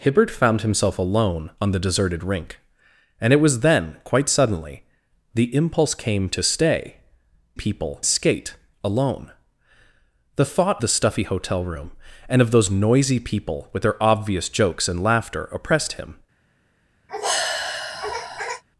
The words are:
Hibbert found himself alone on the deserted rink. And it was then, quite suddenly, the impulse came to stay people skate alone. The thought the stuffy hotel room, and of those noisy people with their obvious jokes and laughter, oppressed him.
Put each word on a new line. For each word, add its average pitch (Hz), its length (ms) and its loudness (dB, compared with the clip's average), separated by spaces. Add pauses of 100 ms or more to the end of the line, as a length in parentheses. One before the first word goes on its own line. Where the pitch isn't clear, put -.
Hibbert 196 300 4
found 113 300 2
himself 104 360 0
alone 92 540 0 (100)
on 101 120 2
the 95 60 0
deserted 87 440 0
rink. 90 360 -6 (640)
And 113 100 4
it 147 80 8
was 147 200 4
then, 113 440 2
quite 139 260 0
suddenly, 82 540 0 (520)
the 120 180 2
impulse 156 400 2
came 101 360 -2
to - 120 -4
stay - 560 0 (560)
people - 500 -6
skate - 520 -2 (280)
alone. 117 480 -2 (1040)
The 143 80 4
thought 190 360 0
the 107 60 0
stuffy - 360 0
hotel 92 400 -4
room, 78 280 -10 (360)
and 127 140 4
of 113 100 4
those 110 180 6
noisy 120 500 2
people 80 520 -6
with 95 120 -4
their 107 200 2
obvious 104 460 2
jokes 92 360 0
and 90 160 -4
laughter, 110 440 -2
oppressed - 480 -2
him. - 280 -14 (2500)